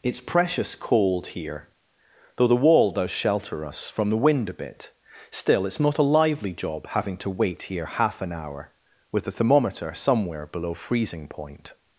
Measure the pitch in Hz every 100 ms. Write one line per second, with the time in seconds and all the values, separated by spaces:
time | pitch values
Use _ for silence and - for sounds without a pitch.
0 | 127 120 - 175 175 - 104 - - 117
1 | 95 90 87 92 78 76 - _ _ _
2 | _ _ _ - 120 123 151 156 107 87
3 | 92 - 110 101 - 78 76 - - -
4 | 104 110 143 147 101 82 69 - - _
5 | _ - - - - 113 95 - 147 147
6 | 143 151 160 147 104 87 87 78 - 107
7 | 98 92 98 95 104 87 - 90 80 -
8 | 110 - 90 85 76 71 71 _ _ _
9 | _ 104 110 - 117 139 117 - 80 -
10 | - 120 92 78 76 87 85 85 - 120
11 | 107 82 73 - 73 71 - - _